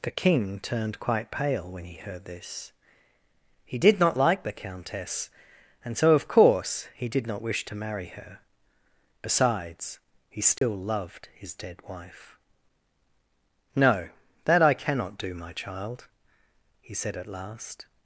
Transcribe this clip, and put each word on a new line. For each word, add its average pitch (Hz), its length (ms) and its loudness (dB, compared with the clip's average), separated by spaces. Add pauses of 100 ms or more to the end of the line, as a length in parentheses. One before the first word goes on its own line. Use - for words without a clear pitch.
The - 80 -4
king 104 480 0
turned 110 400 -4
quite 113 300 -2
pale 123 400 -2
when 90 160 -12
he 87 120 -16
heard 92 280 -12
this. - 460 -12 (920)
He - 140 -8
did 175 220 6
not 170 180 4
like 156 260 4
the 107 80 -4
countess, - 800 -8 (560)
and 117 120 -6
so, 160 160 6
of 151 140 4
course, 120 680 6
he 123 120 -6
did 113 200 -2
not 107 140 -6
wish 113 240 -4
to 107 100 -10
marry 104 340 -6
her; - 300 -16 (840)
besides, 92 760 0 (300)
he 107 120 -8
still 113 340 2
loved 98 580 -4
his - 200 -14
dead 92 300 -14
wife. - 540 -16 (1400)
'No, 113 340 4 (360)
that 170 180 6
I 147 100 8
cannot 107 460 -4
do, 92 160 -8
my 85 180 -12
child,' 101 540 -10 (720)
he - 160 -16
said 101 200 -6
at 92 120 -8
last. 101 580 -12 (200)